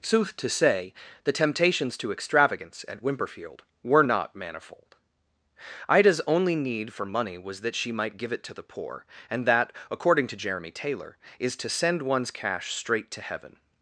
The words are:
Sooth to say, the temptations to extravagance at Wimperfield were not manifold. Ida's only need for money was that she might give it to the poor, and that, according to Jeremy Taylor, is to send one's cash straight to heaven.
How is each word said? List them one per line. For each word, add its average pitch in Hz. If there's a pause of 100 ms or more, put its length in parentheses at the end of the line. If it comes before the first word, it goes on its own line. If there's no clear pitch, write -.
Sooth 226
to 123
say, 95 (300)
the 143
temptations 151
to 110
extravagance 107
at 101
Wimperfield 101 (220)
were 143
not 113
manifold. 85 (920)
Ida's 180
only 170
need 117
for 104
money 98
was 95
that 113
she 120
might 107
give 113
it 113
to -
the -
poor, 67 (240)
and 117
that, 120 (180)
according 151
to 117
Jeremy 95
Taylor, 98 (200)
is 127
to 120
send 170
one's 131
cash 95
straight -
to 104
heaven. - (240)